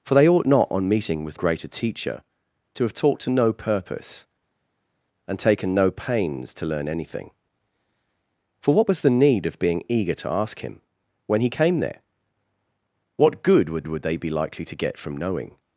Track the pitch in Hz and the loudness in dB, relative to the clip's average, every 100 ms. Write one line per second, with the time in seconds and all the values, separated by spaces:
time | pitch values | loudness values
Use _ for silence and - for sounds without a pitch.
0 | - 131 156 175 131 135 - 95 95 110 | 4 6 6 6 4 4 4 0 2 0
1 | - 80 78 - 87 82 76 - 117 - | 0 -4 -6 -4 -2 -2 -6 -6 -6 -4
2 | - 55 _ _ _ _ _ - 117 - | -8 -8 _ _ _ _ _ -4 -4 2
3 | 151 - - 127 113 110 - 101 - - | 0 0 0 2 2 0 -2 -2 -2 -10
4 | - - - _ _ _ _ _ _ _ | -10 -16 -18 _ _ _ _ _ _ _
5 | _ _ - 95 113 104 95 98 95 - | _ _ -8 0 2 2 2 2 2 0
6 | - 117 87 67 64 - 80 76 73 82 | -4 -2 -2 -4 -10 -8 -6 -4 -4 -6
7 | 78 - - _ _ _ _ _ _ _ | -6 -10 -12 _ _ _ _ _ _ _
8 | _ _ _ _ _ _ - 165 214 185 | _ _ _ _ _ _ 2 2 2 2
9 | 143 123 143 110 80 - 87 85 - 117 | 2 4 4 4 -2 -2 0 0 -2 -2
10 | 87 - - 87 107 - 58 50 _ _ | -2 -4 -2 -2 -4 -6 -12 -12 _ _
11 | _ _ - 107 120 - 160 175 76 - | _ _ -2 0 0 0 0 2 -2 -6
12 | _ _ _ _ _ _ _ _ _ _ | _ _ _ _ _ _ _ _ _ _
13 | _ - 151 139 - 180 78 80 76 78 | _ 2 2 4 4 4 4 -4 -6 -4
14 | 80 80 82 78 78 - 82 76 80 - | -4 -4 -2 -2 -4 -6 -12 -6 -6 -6
15 | - 71 87 85 57 _ _ | -10 -6 -4 -4 -8 _ _